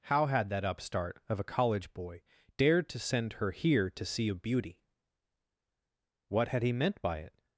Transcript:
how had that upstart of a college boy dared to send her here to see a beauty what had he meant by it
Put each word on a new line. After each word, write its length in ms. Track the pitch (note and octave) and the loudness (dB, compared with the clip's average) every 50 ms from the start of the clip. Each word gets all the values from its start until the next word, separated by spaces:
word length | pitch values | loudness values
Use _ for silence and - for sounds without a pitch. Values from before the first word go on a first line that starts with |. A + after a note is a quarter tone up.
| _ | _
how 200 | - C#3+ D3 D3+ | 2 2 4 4
had 240 | C#3 C3+ B2 G#2+ G2 | 4 2 2 2 2
that 160 | G2+ G2 G2 | -2 -2 0
upstart 560 | F#2+ F2+ - - - - F#2+ F2 F2 - - _ - | -2 -4 -4 -8 -4 -2 -2 -2 -4 -8 -12 _ -4
of 100 | A2 G2 | -4 -4
a 60 | G2+ | -4
college 480 | - - - B2+ A#2 G#2+ G2 - - _ | -4 0 2 2 2 2 0 -4 -8 _
boy 280 | - F2+ F2 E2+ E2+ _ _ _ _ _ _ _ | -10 -10 -10 -12 -14 _ _ _ _ _ _ _
dared 320 | - C3+ D3+ E3 F3+ E3 - | 2 4 4 4 4 2 -2
to 100 | - B2 | -10 -10
send 340 | - - - A#2+ A#2 A2 - | -4 -2 -2 -2 -2 -4 -4
her 180 | - A2 G2 | -4 -4 -4
here 380 | F2+ - - E3 D3+ A#2 F#2+ F#2+ | -2 0 2 4 4 4 4 2
to 140 | _ - G2 | _ -6 -8
see 240 | - - - A2+ G#2+ | -6 -4 -2 -2 -2
a 60 | G2 | -2
beauty 480 | F2+ - A2+ B2 B2+ G2+ F2 - _ _ _ _ _ _ _ _ _ _ _ _ _ _ _ _ _ _ _ _ _ _ _ _ _ _ _ _ _ _ | -2 -2 0 0 0 -2 -4 -14 _ _ _ _ _ _ _ _ _ _ _ _ _ _ _ _ _ _ _ _ _ _ _ _ _ _ _ _ _ _
what 220 | _ G2+ A2 A#2+ - | _ 0 0 0 2
had 140 | - B2 A2+ | 0 0 0
he 100 | B2 A#2+ | 0 0
meant 300 | A#2+ C#3 F#3+ G3+ - | 0 0 -2 -2 -2
by 180 | - F2+ E2 D#2 | -4 -4 -4 -4
it 200 | D#2+ - _ _ _ _ _ | -8 -14 _ _ _ _ _